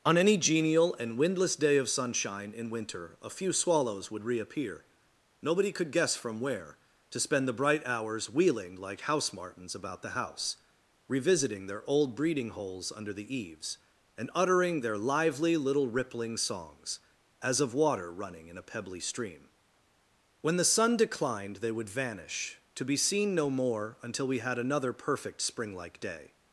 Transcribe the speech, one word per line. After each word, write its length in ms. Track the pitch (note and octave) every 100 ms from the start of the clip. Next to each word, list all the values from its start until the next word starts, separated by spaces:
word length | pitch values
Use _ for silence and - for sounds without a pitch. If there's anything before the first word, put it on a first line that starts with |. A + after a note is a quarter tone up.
On 140 | D3+ E3+
any 180 | G3
genial 600 | G#3 D3 D#3+ D#3+ D#3+ E3+
and 200 | F3 A#2
windless 400 | A2+ E3 F#3 F3+
day 220 | - D3+ C#3+
of 100 | A#2+
sunshine 640 | - B2 A2+ A#2 G2 G#2
in 160 | G#2+ A2+
winter 460 | A2+ G#2 F#2 E2 -
a 80 | A2+
few 240 | - F#3+
swallows 560 | - - D#3+ B2 G2 -
would 140 | G#2+
reappear, 600 | A2 A#2+ G#2 - A2+ D#2+ _ _ _ _ _ _
nobody 280 | C#3 F3 G3+
could 200 | - E3
guess 240 | E3+ D3
from 240 | - B2 A2
where, 380 | C3+ A2 D2+ - _ _ _
to 80 | B2
spend 280 | - C#3+ C3
the 60 |
bright 320 | A2 C#3+ D3+
hours 420 | B2+ A#2+ A2 A2 G#2
wheeling 480 | A#2+ F#3 A2+ F2+
like 260 | F#2 F#2+ G2+
house 300 | - D3 -
martins 440 | F#2+ F2+ F2+ F2+
about 260 | G2 G2 F2+
the 100 | A2+
house, 460 | B2+ A2+ - - - _ _ _ _ -
revisiting 600 | C3+ C3+ F3 C3+ G2 F#2+
their 200 | G#2 -
old 280 | C#3+ C#3
breeding 340 | A2 D#3+ D3 A2+
holes 420 | F2+ G2 F#2 F2+
under 180 | - G#2
the 220 | G2+ G#2+
eaves, 420 | C3 F2+ D2+ - - _ _ _ -
and 140 | A2
uttering 460 | E3 F#3 F3+ F3+ E3
their 180 | A#2 G#2
lively 600 | A2+ D3 D#3+ C3+ E3 E3
little 320 | C3+ C#3 C3
rippling 480 | A#2+ B2 A#2 A2+ A2+
songs, 640 | - G2 D#2 - - - _ _ _ _
as 160 | B2+ B2+
of 140 | C#3
water 360 | B2+ D#3 A2+ F2
running 380 | F2 G2 F2 E2
in 100 | F2+
a 60 |
pebbly 380 | - A#2 F#2+ F2+
stream. 480 | - - A2 D2+ - _ _ _ _ _ _ _ _ _
When 140 | D3
the 80 | F3
sun 320 | E3+ - A3+
declined 640 | A#3 A3+ - C#3+ G#2+ G2 F#2+
they 160 | A2+
would 160 | A2 G#2+
vanish, 720 | A2 B2+ G2+ D#2 - - - _
to 100 | -
be 100 | C3
seen 400 | C#3 - G3+ G#3
no 140 | F3 D3
more 480 | C3 B2+ G#2+ G#2+ A#2+
until 280 | A#2+ A#2 C3
we 100 | C3
had 200 | B2 A#2+
another 340 | B2 C#3+ C3
perfect 480 | - - C3+ G2+ -
spring 340 | - - A2
like 240 | F#2 F2 -
day. 360 | G#2 E2 D2 _ _